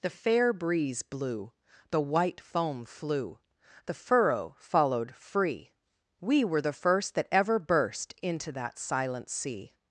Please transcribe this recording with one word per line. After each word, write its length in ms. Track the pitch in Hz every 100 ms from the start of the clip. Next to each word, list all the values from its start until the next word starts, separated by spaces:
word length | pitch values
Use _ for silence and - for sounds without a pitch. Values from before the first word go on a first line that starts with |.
The 80 | 180
fair 420 | - 226 233 240
breeze 520 | 196 170 170 143 120
blew, 480 | - 135 135 110 107 _ _ - _
the 100 | 160
white 400 | 143 156 180 -
foam 440 | - 170 165 131
flew, 540 | 117 - 151 147 104 - _ _ _ -
The 80 | -
furrow 600 | 165 - 247 185 117 82 -
followed 580 | - 170 143 123 117
free: 560 | - - 202 185 98 - _ _ _ _ _
We 240 | 185 294
were 180 | 220 160
the 120 | 147
first 420 | 139 180 185 -
that 120 | - -
ever 280 | 190 196 226
burst 540 | 160 165 107 - - -
Into 300 | 180 165 -
that 260 | 131 120 -
silent 520 | - 131 131 127 -
sea. 440 | - 143 107 - _ _